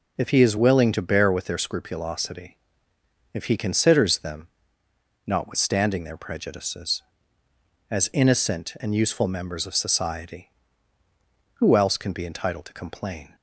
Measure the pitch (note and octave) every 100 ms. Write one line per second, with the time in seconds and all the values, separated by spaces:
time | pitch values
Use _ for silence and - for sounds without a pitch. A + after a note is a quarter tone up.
0 | _ - B2+ C#3 B2 G#2 B2 C3+ A#2 G#2
1 | F2+ G2+ G2+ F#2 - F2+ - F2+ - E2+
2 | E2 D#2+ - F2 F2+ _ _ _ _ _
3 | _ _ _ A2 - A2 G2+ F2+ E3 D3+
4 | G2 - E2+ D2+ E2 _ _ _ _ _
5 | _ _ - F#2+ - - - G2+ G#2 F#2+
6 | D#2+ D#2+ - D#2+ D#2+ D2 - - E2+ -
7 | _ _ _ _ _ _ _ _ _ G#2
8 | - - C3 B2 - E2+ - - G#2+ G#2
9 | A2 - G2+ F#2 F2+ E2+ F#2+ - - -
10 | E2+ E2 E2 E2+ _ _ _ _ _ _
11 | _ _ _ _ _ _ A3 A2 G2 -
12 | G2+ F2+ E2+ E2 F#2 E2+ - - F2 -
13 | G2+ E2 D2 _